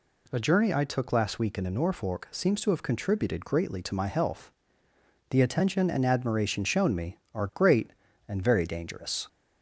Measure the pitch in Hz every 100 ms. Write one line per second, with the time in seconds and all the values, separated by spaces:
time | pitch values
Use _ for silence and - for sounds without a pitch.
0 | _ _ _ 123 110 185 220 139 143 -
1 | 123 117 104 - 110 - 92 98 175 180
2 | 95 90 - - 185 202 - 170 - 117
3 | - 214 95 87 - 147 190 92 - 95
4 | 98 156 165 - - _ _ _ _ _
5 | _ _ _ 131 127 - 190 190 185 135
6 | 127 127 120 110 104 - 98 190 185 90
7 | 85 - _ 113 101 - 190 123 - _
8 | _ _ - 98 95 107 82 85 82 -
9 | 82 - - _ _ _